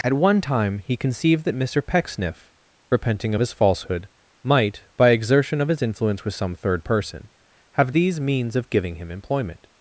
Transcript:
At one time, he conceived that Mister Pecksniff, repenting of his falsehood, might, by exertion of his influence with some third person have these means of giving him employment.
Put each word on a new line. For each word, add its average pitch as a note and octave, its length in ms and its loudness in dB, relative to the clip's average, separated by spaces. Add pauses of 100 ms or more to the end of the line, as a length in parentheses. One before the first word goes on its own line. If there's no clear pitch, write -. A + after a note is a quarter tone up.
At C3 100 0
one F#3+ 280 4
time, G#2+ 380 0
he B2 180 -4
conceived D#3+ 480 0
that D#3 100 -2
Mister C3 260 -2
Pecksniff, - 720 -4 (360)
repenting A2 460 0
of G#2 80 0
his B2 100 0
falsehood, F#2 580 0 (360)
might, B2 400 0 (100)
by B2 140 6
exertion B2+ 520 2
of D3 80 0
his D#3+ 140 -2
influence G#2+ 400 -2
with G#2 120 -6
some F#2 200 -4
third F2+ 300 -2
person - 440 -4 (440)
have C3 200 0
these E3+ 280 0
means C3 340 -2
of B2 160 -2
giving F2+ 260 0
him E2+ 140 -12
employment. G2 580 -6 (120)